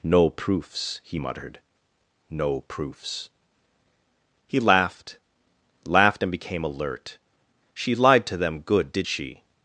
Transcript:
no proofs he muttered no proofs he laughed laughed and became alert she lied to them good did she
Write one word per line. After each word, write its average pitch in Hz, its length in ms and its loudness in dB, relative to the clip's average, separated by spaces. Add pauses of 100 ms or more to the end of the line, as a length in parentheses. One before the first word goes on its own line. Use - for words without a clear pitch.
no 85 280 6
proofs - 720 -6
he - 160 -8
muttered 65 420 -8 (680)
no 73 320 -2
proofs - 680 -10 (1160)
he 135 140 -2
laughed 95 580 2 (640)
laughed 98 400 2
and 92 80 -2
became 87 320 -8
alert 71 560 -8 (540)
she 120 240 -4
lied 127 300 6
to 95 100 -6
them 80 240 -2
good 80 320 0
did 95 160 -4
she - 400 -10 (180)